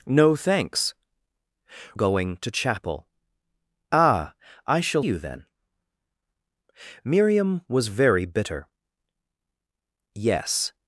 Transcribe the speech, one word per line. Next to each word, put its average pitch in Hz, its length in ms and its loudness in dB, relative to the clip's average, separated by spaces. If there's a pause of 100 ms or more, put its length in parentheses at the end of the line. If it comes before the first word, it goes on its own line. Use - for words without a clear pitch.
"No, 151 300 6
thanks." 180 600 -4 (960)
"Going 95 460 0
to - 120 -10
chapel." 92 560 -6 (840)
"Ah, 131 420 2 (320)
I 160 140 0
shall 156 240 -2
you, 104 140 -2
then!" 67 260 -12 (1600)
Miriam 196 640 2
was 120 220 0
very 101 360 2
bitter. 85 440 -6 (1500)
"Yes." - 560 -2 (160)